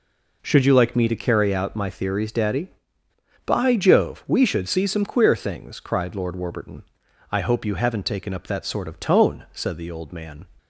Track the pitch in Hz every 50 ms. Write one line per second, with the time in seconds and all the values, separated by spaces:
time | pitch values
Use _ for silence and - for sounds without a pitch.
0 | _ _ _ _ _ _ _ _ _ - - 143 127 135 135 127 120 120 - 120
1 | 117 113 113 110 - - 117 107 104 101 98 95 95 98 - 110 101 95 - -
2 | 98 95 98 104 107 107 - 117 110 107 113 143 185 - _ _ _ _ _ _
3 | _ _ _ _ _ _ _ _ _ - - - 247 262 254 208 175 190 156 107
4 | 87 76 67 - - - 156 240 269 - - 104 95 - - - 196 190 - -
5 | 208 - - 254 226 170 117 107 - 104 87 - 50 - - - _ - 120 95
6 | 87 92 104 98 92 90 87 90 90 87 85 82 - 87 87 73 - _ _ _
7 | _ _ _ _ _ _ - 101 90 104 120 117 - 107 98 82 120 120 113 107
8 | 92 - 104 98 - 98 95 92 _ - 104 95 - - - 104 92 85 87 -
9 | - - 165 220 214 104 73 65 - _ _ - - 101 85 78 85 85 85 82
10 | 82 73 85 82 80 80 73 73 - - _ _ _